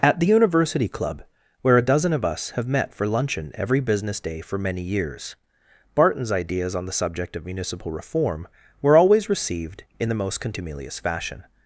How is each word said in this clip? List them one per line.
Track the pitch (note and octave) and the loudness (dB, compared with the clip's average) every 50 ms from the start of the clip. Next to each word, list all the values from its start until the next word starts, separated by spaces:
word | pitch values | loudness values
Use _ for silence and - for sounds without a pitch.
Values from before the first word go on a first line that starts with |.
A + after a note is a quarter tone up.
| - | 4
At | D3 - F3 | 4 4 4
the | |
University | E3+ F3+ G#3+ A3+ A3+ F#3+ E3 E3 E3 - - D3+ A#2+ | 2 4 6 4 4 4 4 2 0 2 0 -2 -2
Club, | F#2 - - F2 D2+ D2+ - - _ _ _ _ _ _ _ | -2 -2 -6 -6 -6 -6 -8 -14 _ _ _ _ _ _ _
where | - C3 B2 | 4 6 6
a | B2 A#2+ | 6 6
dozen | B2+ C3+ D3+ E3 F3 | 4 2 2 2 0
of | D#3+ C3+ G2+ | 0 0 0
us | E2+ D#2 - - - | -2 -4 -4 -10 -6
have | - B2+ A#2 B2+ | -6 -6 -4 -2
met | C3+ C3+ - - - | -2 -2 -2 -4 -4
for | - G#2 G#2 | -4 -2 -2
luncheon | G#2+ A#2 C#3 C#3 - - D#2 D2 - | 0 0 -2 -2 -4 -6 -6 -8 -6
every | - G2 A2 B2+ C#3 | -6 0 0 2 2
business | C3 A#2 G#2+ G2+ G#2 G#2 G2+ - | 2 2 0 0 0 -4 -6 -6
day | - E2 E2 D#2+ | -6 -6 -8 -8
for | D#2+ - G2 | -8 -6 -6
many | G2 G2 F#2+ F#2 F2+ | -4 -2 -2 -4 -4
years, | F2+ F2+ G2+ G2+ F2 D2 B1 - - - - _ _ _ _ _ _ _ _ _ _ _ _ | -4 -2 -2 -2 -2 -2 -6 -10 -14 -16 -16 _ _ _ _ _ _ _ _ _ _ _ _
Barton's | C#3+ D#3 F#3 D3+ C#3 B2+ A2 | 4 4 4 4 0 -2 -2
ideas | G#2 F#2 F2 E2 F#2 F2+ F2+ F2+ G2 | -2 -2 -2 -2 -2 -2 -2 -2 -2
on | F2+ F2+ | -4 -6
the | F#2 | -4
subject | - - F2+ E2+ E2+ F2+ F2+ - - | -4 -2 -4 -2 -2 -4 -6 -6 -8
of | E2+ D#2 | -10 -8
municipal | F2+ F#2 F#2+ F2+ - - F2 - E2+ | -8 -6 -6 -6 -6 -8 -8 -6 -6
reform | D#2 D#2 - - - D#3+ D#3 G#2+ E2 D#2 E2 - _ _ _ _ _ _ | -8 -8 -10 -4 -2 -2 0 0 -2 -4 -10 -14 _ _ _ _ _ _
were | - C#3+ D3+ | 4 8 8
always | D#3+ F3+ F#3+ G#3 A3 G3+ - | 8 8 8 6 4 4 0
received | G3+ - - - F2 E2+ E2 D#2+ G2 - - _ _ _ | -2 -2 -2 -6 -4 -6 -6 -8 -10 -16 -20 _ _ _
in | A2+ A2+ | -2 -2
the | A2+ G#2+ | 0 -2
most | G2 F#2+ - - | -2 -4 -4 -6
contumelious | - A2+ G#2 - F2+ E2 D2 C#2+ C2+ C2 - - | -6 -6 -6 -6 -8 -8 -8 -8 -10 -10 -12 -4
fashion. | - F2 E2+ E2 - - - - - _ _ _ _ | -4 -4 -2 -2 -6 -8 -10 -12 -18 _ _ _ _